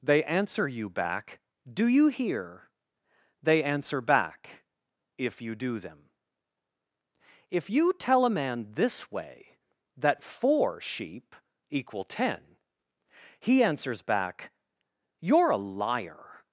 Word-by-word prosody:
They 150 +1 +5
answer 185 +4 0
you 115 -6 -7
back 90 - -5 0.3
do 225 - +2
you 280 +5 +7
hear? 195 - -4 0.7
they 160 +1 +6
answer 145 -1 -2
back 120 - +1 0.5
if 125 -1 -4
you 115 -1 -7
do 120 +1 -4
them. 75 -8 -16 1.4
If 175 0 -3
you 320 - +4
tell 255 0 +5
a 235 -4 +2
man 120 - -4
this 240 - -1
way - - -11 0.4
that - - +2
four 290 +4 +1
sheep - - -8 0.3
equal - - -5
ten, - - -3 0.9
he 255 +2 +5
answers 145 - +1
back - - -3 0.7
you're 320 - +5
a - - +3
liar." 100 -2 -5
145 Hz, 115 wpm, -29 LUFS, -, 1.4 s, you